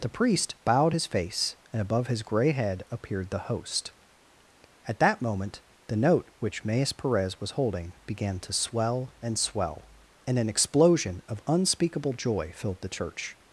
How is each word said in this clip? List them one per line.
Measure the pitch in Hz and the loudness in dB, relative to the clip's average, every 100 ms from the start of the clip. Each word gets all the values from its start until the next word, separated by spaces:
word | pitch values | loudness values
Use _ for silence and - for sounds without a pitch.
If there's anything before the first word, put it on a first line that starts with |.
The | 123 | -6
priest | - 247 190 - - | 0 2 2 0 -2
bowed | - 123 165 | 4 4 4
his | 160 - | 2 0
face, | 101 90 - - - - | -2 -2 -4 -4 -6 -6
and | 113 | -4
above | 101 113 127 | 2 0 2
his | 117 | -4
gray | 110 107 143 | 0 2 4
head | 139 107 92 - | 2 0 -2 -6
appeared | - - 98 92 | -10 -4 -4 -2
the | 98 | -6
host. | - 104 73 - - - _ _ _ _ _ _ - _ - | -4 -6 -4 -8 -8 -18 _ _ _ _ _ _ -20 _ -10
At | 110 | 2
that | 175 220 | 2 2
moment | 120 98 98 - _ _ - | -2 -2 -6 -10 _ _ -4
the | 110 | 2
note | 139 160 - _ | 4 4 0 _
which | 107 - | -6 -4
Maese | 107 117 139 | -2 0 0
Perez | - 139 110 95 - | -2 0 2 0 -4
was | 101 | -6
holding | - 127 92 85 - - | -2 -2 -2 -8 -14 -10
began | 101 104 92 | -4 -4 -4
to | - | -4
swell | - - 117 113 127 127 - | -4 -2 0 0 -2 -6 -8
and | 117 110 | -6 -2
swell, | - 107 85 76 - - - _ | -2 -2 -2 -4 -16 -20 -20 _
and | - 123 | -2 0
an | 110 | 0
explosion | 107 - 139 170 170 101 87 - | 0 2 6 6 6 0 -8 -8
of | 107 - | -6 0
unspeakable | 170 190 - 165 151 143 | 2 2 0 0 0 -4
joy | 120 123 101 78 | -2 0 0 -2
filled | - 107 92 | -4 -6 -4
the | 98 | -8
church. | - 82 - - - _ | -6 -6 -6 -12 -14 _